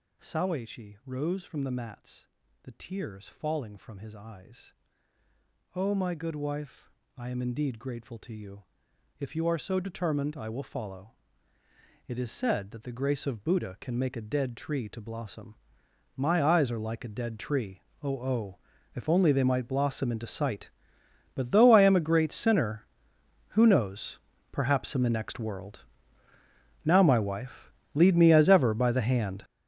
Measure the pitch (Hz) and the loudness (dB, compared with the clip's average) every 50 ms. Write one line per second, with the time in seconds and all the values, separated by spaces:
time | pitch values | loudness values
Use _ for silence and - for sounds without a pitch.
0 | _ _ _ _ - - - 156 180 190 175 131 117 - - - 110 104 104 _ | _ _ _ _ -20 -8 -4 -4 -2 -2 -2 -4 -6 -8 -12 -14 -14 -16 -18 _
1 | _ 131 127 127 147 170 185 190 - - - 147 135 131 127 123 117 113 - _ | _ -10 -6 -4 -2 -2 -2 -4 -6 -8 -6 -6 -4 -4 -4 -4 -6 -8 -12 _
2 | _ - - - - _ _ _ _ _ _ _ _ 127 - _ - - 180 196 | _ -18 -18 -18 -18 _ _ _ _ _ _ _ _ -18 -16 _ -12 -8 -6 -6
3 | 175 113 95 95 - - - _ - 151 160 156 123 107 104 101 - - 107 95 | -6 -6 -8 -12 -16 -20 -14 _ -4 -4 -4 -4 -6 -8 -12 -14 -14 -14 -14 -12
4 | 113 110 107 104 104 113 107 92 92 98 113 - - - _ _ _ _ _ _ | -12 -12 -12 -14 -14 -14 -14 -16 -18 -20 -20 -20 -20 -20 _ _ _ _ _ _
5 | _ _ _ _ _ _ _ _ _ _ _ _ _ _ _ 180 190 202 202 196 | _ _ _ _ _ _ _ _ _ _ _ _ _ _ _ -4 -2 -2 0 0
6 | 185 180 175 151 170 165 151 147 147 147 147 151 147 - - - _ _ _ _ | -2 -2 -2 -4 -6 -6 -4 -4 -4 -4 -4 -4 -6 -10 -14 -20 _ _ _ _
7 | _ _ _ 123 120 127 127 123 123 123 123 139 151 139 117 110 117 131 120 117 | _ _ _ -10 -8 -6 -4 -2 -2 -2 -2 -2 -2 -2 -4 -6 -8 -8 -8 -8
8 | - - 120 110 - - 110 107 104 98 98 104 - _ _ _ _ _ _ _ | -10 -12 -14 -14 -12 -12 -12 -10 -10 -12 -14 -16 -18 _ _ _ _ _ _ _
9 | _ _ _ _ 143 - - 160 160 170 170 156 - - 185 185 180 190 - - | _ _ _ _ -10 -6 -4 -2 0 0 0 -2 -2 -2 -2 -2 -2 -4 -6 -2
10 | 185 160 147 143 139 147 151 151 110 110 110 131 139 - - 131 110 98 95 92 | -2 0 0 0 -2 -4 -6 -6 -8 -6 -6 -8 -10 -8 -8 -8 -8 -6 -10 -12
11 | 98 113 _ _ _ _ _ _ _ _ _ _ _ _ _ _ _ _ _ _ | -16 -18 _ _ _ _ _ _ _ _ _ _ _ _ _ _ _ _ _ _
12 | _ - 123 117 123 113 - - - 254 185 107 98 104 110 110 - 127 117 120 | _ -8 -6 -4 -4 -6 -4 -4 -2 0 0 -2 -2 -8 -14 -12 -10 -10 -6 -4
13 | 135 139 147 - - 143 120 104 _ 160 185 185 120 95 92 - - - 120 123 | -2 -2 -2 0 -2 -4 -4 -4 _ 0 0 0 0 -6 -10 -10 -8 -4 -2 -2
14 | 131 127 - 120 110 107 139 147 135 127 117 - - - 151 139 117 104 - 117 | -2 -2 -4 -8 -8 -4 -2 -2 -2 -2 -6 -10 -8 -6 -4 -4 -4 -6 -10 -12
15 | 104 113 113 113 117 107 - 113 104 107 107 _ _ _ _ _ _ _ _ _ | -10 -10 -10 -10 -10 -10 -12 -14 -14 -16 -18 _ _ _ _ _ _ _ _ _
16 | _ _ _ 127 135 151 175 175 143 151 170 170 143 117 120 110 110 110 113 - | _ _ _ -2 0 0 2 2 2 4 4 4 2 2 0 -4 -4 -4 -6 -6
17 | - 113 104 120 120 117 113 107 - - 147 135 113 95 95 _ _ _ _ _ | -8 -10 -6 -6 -6 -6 -6 -8 -4 -2 -2 -2 -2 -4 -10 _ _ _ _ _
18 | - 139 139 127 123 135 131 120 104 98 92 _ _ _ _ _ _ _ _ 127 | -6 -6 -4 -4 -2 -2 -2 -2 -4 -6 -12 _ _ _ _ _ _ _ _ -6
19 | - - 165 190 190 156 135 135 131 127 127 127 123 - 131 135 143 143 - - | 0 2 2 4 4 4 4 4 4 2 2 0 -2 -2 -2 0 0 -2 -2 -2
20 | 143 120 117 110 117 - - - 151 135 107 - - - _ _ _ _ _ _ | -2 -2 -2 -4 -4 -6 -4 -2 -2 -2 -2 -6 -10 -20 _ _ _ _ _ _
21 | _ _ _ _ _ _ _ 139 127 123 147 208 240 247 233 208 196 196 190 180 | _ _ _ _ _ _ _ -6 -4 2 6 8 8 10 10 10 8 8 6 4
22 | 151 151 165 165 160 151 - - - 220 220 180 120 107 110 107 - _ _ _ | 4 4 2 2 2 2 -2 0 2 2 2 2 2 0 -4 -8 -12 _ _ _
23 | _ _ _ _ _ _ _ _ _ _ - 208 233 226 196 131 107 95 98 - | _ _ _ _ _ _ _ _ _ _ 2 4 6 6 6 4 2 0 -6 -8
24 | - - - - _ _ _ _ _ _ - - 127 123 143 131 - - - 127 | -10 -12 -12 -16 _ _ _ _ _ _ -4 -4 0 0 0 0 0 -2 -2 0
25 | 127 120 117 113 110 - - - 113 110 101 92 95 101 107 - - - _ _ | 0 2 0 -2 -4 -6 -8 -6 -6 -6 -6 -8 -10 -12 -16 -18 -20 -20 _ _
26 | _ _ _ _ _ _ - _ _ _ _ _ _ _ _ _ _ - 170 190 | _ _ _ _ _ _ -20 _ _ _ _ _ _ _ _ _ _ 4 4 6
27 | 190 151 127 113 104 101 98 101 123 127 - - - - _ _ _ _ _ 143 | 6 6 6 4 2 -2 -4 -6 -8 -12 -14 -20 -20 -20 _ _ _ _ _ 6
28 | 170 190 180 170 170 165 160 156 151 170 196 175 135 113 107 110 123 123 117 127 | 6 6 8 8 8 8 8 8 8 8 6 6 6 2 2 2 2 2 2 2
29 | 107 120 131 120 110 98 95 101 - _ _ _ _ | 2 2 2 2 0 -2 -4 -8 -12 _ _ _ _